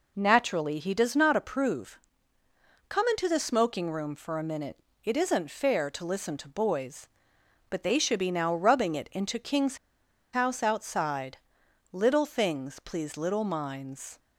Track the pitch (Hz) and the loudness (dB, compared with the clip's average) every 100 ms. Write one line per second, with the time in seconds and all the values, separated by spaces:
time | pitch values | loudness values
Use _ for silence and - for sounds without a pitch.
0 | _ 196 202 233 - 175 151 151 170 196 | _ -2 6 6 4 -2 -2 -4 -2 2
1 | 240 269 311 233 - 262 269 143 95 - | 2 4 4 4 0 -2 0 -2 -6 -18
2 | _ _ _ _ _ _ _ _ _ 392 | _ _ _ _ _ _ _ _ _ 0
3 | 480 440 359 320 - 226 233 208 170 160 | 2 0 2 0 2 2 2 0 -4 -4
4 | 151 147 - 160 160 156 143 - _ _ | -6 -8 -6 -4 -4 -4 -6 -12 _ _
5 | - 247 359 220 151 - 277 208 143 - | -2 0 2 0 -2 -2 0 2 -2 -6
6 | 175 190 - 143 143 196 220 151 127 - | -4 -4 -4 -8 -8 -2 0 0 -4 -14
7 | - _ _ _ _ _ _ 180 180 269 | -20 _ _ _ _ _ _ -4 0 2
8 | - 208 185 175 165 170 196 262 190 151 | 2 0 0 0 0 4 4 4 2 -2
9 | - 190 196 233 - 285 277 - _ _ | -6 -6 -4 -6 -2 0 0 -4 _ _
10 | _ _ _ 254 254 247 220 220 - 202 | _ _ _ -2 0 0 0 0 -2 -2
11 | 151 139 135 - _ _ _ _ _ 185 | 0 -2 -6 -12 _ _ _ _ _ 2
12 | 226 294 294 - 196 143 135 - - 175 | 4 4 2 0 0 0 -6 -12 -8 -6
13 | 151 147 165 208 208 160 143 135 135 135 | -6 -4 -2 0 0 -2 -4 -8 -10 -12
14 | - - _ | -14 -18 _